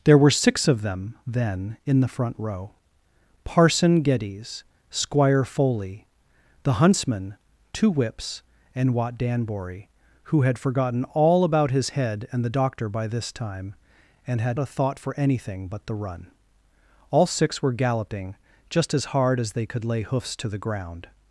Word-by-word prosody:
"There 150 -1 +10
were 145 0 +8
six 245 - +4
of 135 -9 +4
them 105 +1 -6
then 110 -3 -4
in 135 -2 +4
the 130 - +2
front 120 -1 -4
row 100 -2 -8 0.7
Parson 170 0 +5
Geddes, 110 -7 -3 0.3
Squire 135 -2 +3
Foley, 110 -8 -2 0.6
the 140 - +2
huntsman, 125 - +3 0.4
two 220 0 +3
whips, 130 - -3 0.3
and 130 -1 +1
Wat 120 0 -2
Danbury, 105 -7 -5 0.3
who 155 - +2
had 130 -2 +2
forgotten 125 0 -1
all 165 +4 +5
about 155 -4 +3
his 130 -2 +1
head 120 -4 -3
and 125 -2 -2
the 120 - -2
doctor 130 -3 -1
by 110 +1 -4
this 115 -1 -5
time, 100 -3 -10 0.5
and 125 -2 -2
had 120 +3 -2
a 145 - 0
thought 135 +2 -2
for 135 +1 -8
anything 110 -9 -2
but 105 +1 -11
the 115 - -6
run. 90 -4 -10 0.8
All 180 - +6
six 155 -2 0
were 140 -3 +1
galloping 110 -6 -3 0.4
just 165 -2 +1
as 135 - -2
hard 130 -2 +2
as 110 -5 -3
they 115 -2 -4
could 115 0 -7
lay 115 -1 -2
hoofs 125 +4 -4
to 115 - -5
the 105 0 -7
ground. 90 -5 -8
120 Hz, 165 wpm, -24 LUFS, 105-135 Hz, 0.8 s, There